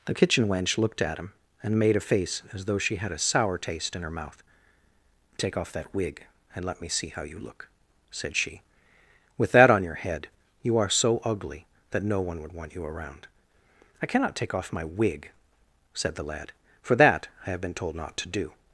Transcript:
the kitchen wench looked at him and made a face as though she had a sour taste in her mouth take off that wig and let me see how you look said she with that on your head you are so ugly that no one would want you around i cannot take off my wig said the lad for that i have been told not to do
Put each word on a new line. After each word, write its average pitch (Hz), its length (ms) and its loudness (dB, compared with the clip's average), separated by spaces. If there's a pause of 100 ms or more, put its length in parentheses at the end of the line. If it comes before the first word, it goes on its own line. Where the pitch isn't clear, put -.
the - 100 -2
kitchen 139 320 4
wench 92 320 0
looked 87 220 0
at 82 180 -2
him 87 140 -12 (280)
and 107 160 0
made 107 180 6
a 104 40 2
face 98 420 0 (120)
as 95 120 -10
though 101 140 -2
she 110 160 -2
had 98 160 -6
a 78 80 -8
sour 101 400 2
taste - 360 -6
in 92 60 -6
her 82 80 -6
mouth 80 320 -10 (960)
take - 180 -2
off 90 180 -4
that - 200 -8
wig 90 320 -4 (300)
and 90 100 -6
let 90 160 -6
me 85 80 -10
see - 200 -4
how - 120 -10
you 76 160 -12
look - 320 -16 (400)
said - 260 -8
she - 280 -4 (720)
with - 140 2
that 127 180 12
on 104 140 6
your 82 180 -8
head 80 280 -6 (340)
you 117 120 2
are 104 140 2
so - 360 2
ugly 87 420 -4 (220)
that 98 140 -2
no 101 180 0
one 85 180 -4
would 78 140 -12
want 82 200 -12
you 87 120 -8
around 78 420 -10 (760)
i - 40 -2
cannot - 300 -2
take - 180 -4
off 92 180 -4
my 82 140 -6
wig 85 460 -2 (640)
said - 220 -4
the 78 80 -8
lad 76 300 -10 (280)
for 127 140 2
that 120 320 6 (180)
i 101 40 -6
have 90 100 -4
been 90 140 -6
told 82 200 -4
not 78 240 -10
to - 100 -8
do 90 260 -6 (200)